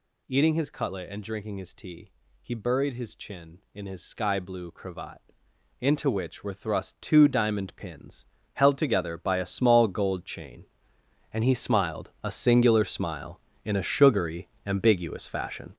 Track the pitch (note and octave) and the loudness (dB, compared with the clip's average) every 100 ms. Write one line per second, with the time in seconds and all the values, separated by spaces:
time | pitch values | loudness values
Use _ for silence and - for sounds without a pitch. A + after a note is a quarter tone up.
0 | _ _ _ C3 D#3+ D#3 D3+ - G#2+ F#2+ | _ _ _ 2 2 2 -2 -4 -4 -4
1 | F2 G2+ G#2+ A2 G#2 G2 F#2 - F#2 E2+ | -6 -8 -6 -6 -6 -8 -8 -12 -12 -12
2 | F2 _ _ _ - A#2 A#2+ C3 C#3+ B2 | -16 _ _ _ -8 -4 0 0 0 -4
3 | A#2 - - F#2 E2 F2 _ G2+ G2+ F#2 | -8 -10 -12 -12 -12 -20 _ -10 -8 -8
4 | - - G#2+ G2 F#2 F#2 F2 - F#2 E2+ | -10 -4 -2 -2 -4 -8 -8 -10 -12 -10
5 | D#2+ D2+ _ _ _ _ _ _ C3 D3 | -12 -14 _ _ _ _ _ _ 0 2
6 | C#3+ G2+ E2+ - G2+ F#2+ A2 G2+ - - | 0 0 -4 -8 -10 -8 -2 -2 -2 -16
7 | - D#3 D3 B2 G#2+ G#2 F#2+ - F#2+ E2 | 4 6 6 4 0 0 -4 -8 -14 -12
8 | E2+ - - _ _ - C#3+ C#3 D3 G2+ | -16 -18 -20 _ _ 2 2 4 0 0
9 | F2 E2 G2 F#2 F2+ - B2+ A#2+ A2+ F#2 | 0 -4 -2 0 -2 0 6 6 4 2
10 | G2 F#2+ - - D2 B1 E2 _ _ _ | 0 -2 -6 -12 -12 -14 -20 _ _ _
11 | _ _ _ A2 A#2 B2+ - A2 E2+ D#2+ | _ _ _ 0 2 0 2 2 2 -6
12 | E2+ _ G#2 - B2 A#2+ A#2+ A2+ G#2 - | -14 _ -8 0 4 6 6 4 2 -2
13 | F#2 D2+ - F2 _ _ G#2+ G2+ F2+ - | -4 -4 -10 -14 _ _ -4 -2 -2 6
14 | C#3 G2+ E2 F2 - _ - G2 A2+ F#2+ | 6 6 -2 -6 -12 _ -4 2 4 2
15 | E2 - - D#2 B1+ - D#2 | -2 -8 -8 -6 -6 -10 -14